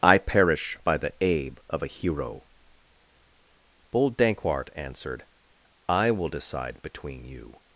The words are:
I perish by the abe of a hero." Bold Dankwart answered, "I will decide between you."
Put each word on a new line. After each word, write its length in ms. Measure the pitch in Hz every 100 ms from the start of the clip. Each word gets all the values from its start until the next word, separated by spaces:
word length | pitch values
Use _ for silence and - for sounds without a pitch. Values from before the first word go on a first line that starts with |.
I 140 | 90 95
perish 600 | - 104 90 78 - -
by 140 | - 76
the 160 | 73 -
abe 380 | 92 80 67 65 -
of 140 | 80
a 40 | 73
hero." 580 | - 90 73 62 - _ _ _ _ _ _ _ _ _ _ _ _ _ _ _
Bold 260 | 117 139 117
Dankwart 540 | 117 101 87 69 64
answered, 500 | - 69 64 69 64 - _ _ _ _ _ -
"I 220 | 90 113
will 200 | 107 82
decide 520 | 73 - 71 62 60
between 420 | - - 76 64
you." 380 | 62 64 55 - _